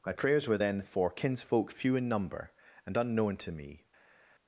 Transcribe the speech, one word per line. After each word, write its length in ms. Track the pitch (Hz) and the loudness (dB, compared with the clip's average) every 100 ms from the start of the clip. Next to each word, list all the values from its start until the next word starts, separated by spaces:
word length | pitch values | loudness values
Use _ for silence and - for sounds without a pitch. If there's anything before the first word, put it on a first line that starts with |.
My 80 | 92 | -6
prayers 360 | 90 139 147 131 | 0 2 2 2
were 100 | 104 | 2
then 260 | 101 98 | 2 0
for 280 | 95 98 87 | -2 0 0
kinsfolk 640 | - 139 127 - 117 101 | 0 -2 -2 2 2 2
few 240 | - 131 127 | -2 0 0
in 100 | 123 | 0
number 460 | 110 90 - - _ - - | -2 -2 -6 -12 _ -20 -16
and 120 | - 104 | -4 -2
unknown 400 | 120 113 107 95 | 0 2 2 0
to 140 | - | -6
me. 360 | 80 71 76 _ _ _ - _ _ | -8 -12 -16 _ _ _ -20 _ _